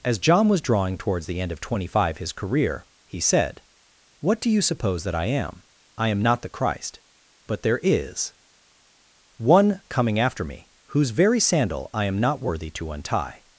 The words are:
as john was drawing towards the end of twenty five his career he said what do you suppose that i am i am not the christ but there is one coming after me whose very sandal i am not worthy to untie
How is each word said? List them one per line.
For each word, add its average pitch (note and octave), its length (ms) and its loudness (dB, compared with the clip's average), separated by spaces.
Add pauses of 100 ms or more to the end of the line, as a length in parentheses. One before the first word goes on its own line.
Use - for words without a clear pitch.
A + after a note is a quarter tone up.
as A#2+ 140 0
john F#3 320 4
was F#3+ 120 2
drawing F#2+ 360 0
towards F2+ 300 -2
the F2 120 -4
end F2+ 120 -4
of E2 100 -8
twenty G2 340 -4
five F2 240 2
his E2 140 -8
career G2+ 540 -2 (180)
he - 160 -10
said G2 400 0 (600)
what G#3 200 0
do - 80 -2
you G#3+ 140 4
suppose F#2 420 -2
that F#2 100 -2
i E2 120 0
am G#2 360 -4 (360)
i A2+ 100 0
am G2+ 140 0
not A#2+ 180 2
the - 80 -10
christ - 520 -4 (460)
but - 180 -6
there A#2 180 2
is E2+ 500 -2 (1040)
one F#3+ 540 4
coming A2+ 360 0
after G2 200 -4
me C2+ 240 -14 (160)
whose D3 240 0
very G3 300 2
sandal F2 520 0
i G#2 140 0
am G2 120 0
not C3+ 220 0
worthy E2 300 -4
to D#2 220 -8
untie D2 520 -4 (160)